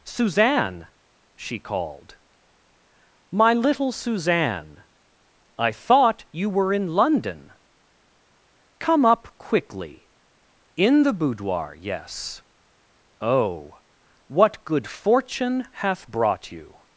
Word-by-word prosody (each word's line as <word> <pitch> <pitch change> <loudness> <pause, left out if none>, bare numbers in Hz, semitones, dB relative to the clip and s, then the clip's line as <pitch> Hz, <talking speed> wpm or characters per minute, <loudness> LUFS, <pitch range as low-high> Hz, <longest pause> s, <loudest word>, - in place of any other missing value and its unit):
"Suzanne!" 215 - +1 0.5
she - - -8
called - - -8 1.1
"my 220 +5 +5
little 270 +2 +1
Suzanne! 170 - -2 0.8
I 115 -1 +2
thought 230 - +4
you 185 +7 -3
were 195 -1 +1
in 195 -5 -2
London. 290 +9 +1 1.3
Come 325 -5 +3
up 230 0 +2
quickly! - - -5 0.7
In 275 +10 +6
the 280 - +3
boudoir 110 - -3
yes. - - -8 0.8
Oh! 75 -4 -1 0.5
what 200 - +3
good 155 -2 -2
fortune 255 +2 0
hath 190 -6 -4
brought 115 -5 -1
you?" 80 -2 -17
200 Hz, 90 wpm, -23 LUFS, -, 1.3 s, In